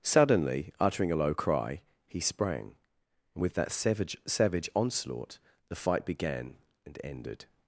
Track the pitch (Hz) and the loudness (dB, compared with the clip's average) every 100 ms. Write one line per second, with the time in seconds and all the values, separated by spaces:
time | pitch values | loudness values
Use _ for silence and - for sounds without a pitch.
0 | - - 143 107 69 65 - _ 98 - | 6 6 8 6 4 -2 -6 _ 0 2
1 | 90 82 76 76 - 73 57 73 _ _ | 0 2 2 0 0 0 0 -8 _ _
2 | _ 90 - - 101 67 52 - _ _ | _ -4 -4 -2 -4 -4 -8 -18 _ _
3 | _ _ _ 92 90 - - - 113 110 | _ _ _ -2 0 0 -2 0 0 0
4 | 95 - - - 107 87 85 101 123 - | -4 -6 -6 2 2 2 -2 0 0 -2
5 | - 60 - - _ _ _ - - 90 | -6 -8 -10 -16 _ _ _ -4 0 0
6 | - 85 82 65 64 - _ _ - 71 | -2 -4 -4 -4 -8 -14 _ _ -18 -12
7 | 71 65 60 53 - _ | -10 -10 -10 -12 -16 _